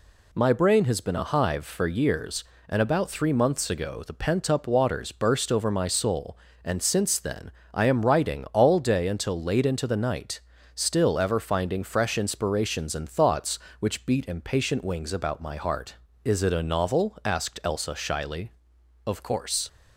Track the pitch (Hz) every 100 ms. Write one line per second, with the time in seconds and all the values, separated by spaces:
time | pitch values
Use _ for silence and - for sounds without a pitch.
0 | - - _ - 127 117 180 214 139 110
1 | - 87 - 151 110 76 - - 87 90
2 | 147 80 - - - - - 104 110 165
3 | 202 - 156 131 123 143 - 87 76 60
4 | - - - 180 - 147 - 120 131 76
5 | - - 107 131 - 117 107 101 90 -
6 | 117 82 - - - - 87 90 - 185
7 | 202 - - 64 - - - - 113 127
8 | 113 156 143 71 65 107 131 180 123 98
9 | 87 104 - 87 82 110 135 131 123 107
10 | 123 80 - - - - - - - 160
11 | 151 80 95 113 - 95 92 95 92 110
12 | 113 - 101 - 101 104 107 - 78 80
13 | 78 - 147 76 - - - - 107 -
14 | - 131 131 85 - 135 - 135 92 85
15 | 78 92 78 73 82 104 87 69 65 -
16 | - _ 107 98 95 85 82 82 90 147
17 | 208 - 104 85 - - - 78 - 73
18 | - 73 71 78 110 _ _ _ _ _
19 | - 101 - 117 - - - _ _